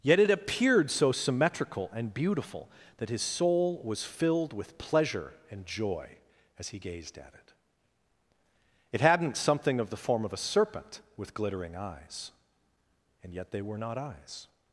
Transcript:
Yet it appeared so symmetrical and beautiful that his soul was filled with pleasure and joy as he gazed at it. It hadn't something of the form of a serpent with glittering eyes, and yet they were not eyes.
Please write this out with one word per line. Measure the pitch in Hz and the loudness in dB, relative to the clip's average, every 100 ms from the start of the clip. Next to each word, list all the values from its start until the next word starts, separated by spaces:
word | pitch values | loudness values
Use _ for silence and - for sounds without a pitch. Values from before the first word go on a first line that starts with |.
Yet | 135 185 | 6 6
it | 202 | 6
appeared | 196 - - 254 240 151 | 4 0 2 6 6 4
so | - 139 | 4 2
symmetrical | 123 - 127 165 - - - 92 | 4 0 2 2 2 -6 -4 -6
and | 113 117 | -6 -6
beautiful | 107 170 180 - 87 - - - - | -2 0 0 -4 -12 -14 -20 -20 -8
that | 110 | -6
his | 117 | -4
soul | - - 175 175 175 175 | -4 0 2 4 2 -2
was | 110 104 | -6 -6
filled | - - 165 165 156 | -6 0 2 2 0
with | 104 - - | -6 -10 -12
pleasure | - 156 156 98 73 - - | 4 4 4 -2 -6 -14 -14
and | 101 | -14
joy | 90 107 107 82 65 - _ _ _ - | -10 -4 -2 -2 -6 -18 _ _ _ -14
as | 92 | -12
he | 101 | -10
gazed | 92 85 78 - | -10 -10 -12 -18
at | 71 | -20
it. | - _ _ _ _ _ _ _ _ _ _ _ _ _ _ _ | -20 _ _ _ _ _ _ _ _ _ _ _ _ _ _ _
It | 110 | 4
hadn't | 156 175 165 110 | 6 6 2 0
something | - 147 - 127 | 0 2 2 0
of | 107 | -2
the | 113 | -6
form | - 117 | -2 -2
of | 107 | -2
a | 95 | -6
serpent | - 202 214 85 - - _ - | 0 2 0 -4 -14 -20 _ -12
with | 98 | -12
glittering | - 104 95 85 | -6 -4 -4 -8
eyes, | 87 101 73 78 - - _ _ _ _ _ _ _ _ _ | -8 -10 -12 -16 -14 -16 _ _ _ _ _ _ _ _ _
and | 90 | -12
yet | 87 92 | -12 -8
they | 101 | -8
were | 104 107 | -6 -8
not | 113 117 | -6 -6
eyes. | 143 80 - - - _ _ | -8 -14 -16 -18 -18 _ _